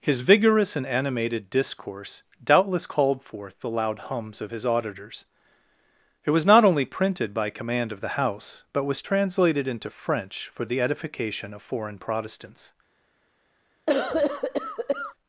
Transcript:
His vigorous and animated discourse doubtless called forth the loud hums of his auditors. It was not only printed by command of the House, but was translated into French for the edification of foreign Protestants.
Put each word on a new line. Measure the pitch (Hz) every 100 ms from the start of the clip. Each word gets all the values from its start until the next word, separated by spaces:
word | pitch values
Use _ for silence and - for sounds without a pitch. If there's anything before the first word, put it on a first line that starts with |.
His | - 127
vigorous | 123 208 220 220 202
and | 147 135
animated | 127 139 123 117 113 98
discourse | 131 135 - - 98 101 - _ _
doubtless | 120 151 196 180
called | - - 139 135
forth | - 104 98 -
the | 120
loud | 113 110 104 -
hums | 127 110 104
of | 104
his | 113
auditors. | 120 117 110 98 104 - - _ _ _ _ _ _ _ _ _
It | -
was | 160
not | 160 220
only | 214 156
printed | 127 - 190 180 107
by | 104 107
command | - 117 123 113
of | 101
the | 104
House, | - 131 101 - - _
but | 143
was | 143 139
translated | - 196 196 190 175 143 131
into | 117 107
French | - - 139 98 - -
for | - 113
the | 127
edification | 127 147 156 - 113 - 104
of | 104
foreign | - 123 107 101
Protestants. | - 110 110 - 98 120 - _ _ _ _ _ _ _ _ _ _ _ - 269 - 320 571 571 - - 1077 1077 - 1077 1077 -